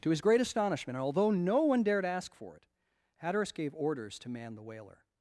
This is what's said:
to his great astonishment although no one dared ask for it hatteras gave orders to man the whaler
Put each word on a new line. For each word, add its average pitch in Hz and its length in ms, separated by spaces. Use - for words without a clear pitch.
to - 80
his 160 120
great 226 220
astonishment 190 560
although 143 320
no 202 340
one 254 200
dared 202 220
ask 180 280
for 110 220
it - 140
hatteras 190 360
gave 147 220
orders 143 460
to 123 100
man 117 260
the 107 60
whaler 107 440